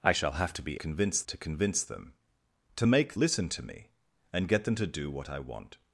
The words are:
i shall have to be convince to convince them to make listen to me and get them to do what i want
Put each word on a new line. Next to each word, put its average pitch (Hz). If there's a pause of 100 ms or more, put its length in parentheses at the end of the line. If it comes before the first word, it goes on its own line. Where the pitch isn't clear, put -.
i 95
shall 76
have 85
to -
be 71
convince 85
to -
convince 87
them - (640)
to 117
make 131
listen 113
to -
me - (440)
and 90
get 104
them 117
to 104
do 73
what 69
i 69
want 62 (160)